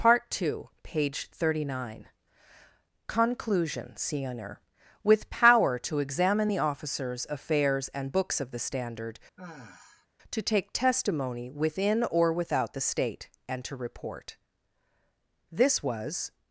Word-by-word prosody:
Part 240 +1 +6
two, 170 -6 -2
page 145 -3 -2
thirty 155 -4 -1
nine 120 -4 -8 1.0
CONCLUSION 190 - 0
sioner, 125 -9 -4 0.5
with 215 0 +5
power 235 - +7
to 145 +4 -3
examine 185 +10 +2
the 205 -2 0
officers, 140 -5 -2
affairs 140 -2 0
and 135 -1 -6
books 190 +4 0
of 135 -2 -6
the 120 - -6
Standard, 115 -3 -5 1.1
to - - -2
take 210 -3 0
testimony 150 - 0
within 190 - +1
or 170 -5 +3
without 175 +1 -1
the - - -6
state, - - -1 0.2
and 130 -1 -5
to 140 - -6
report. 125 -2 -9 1.1
This 255 +11 +4
was 110 -2 -3
150 Hz, 115 wpm, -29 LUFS, 130-200 Hz, 1.1 s, power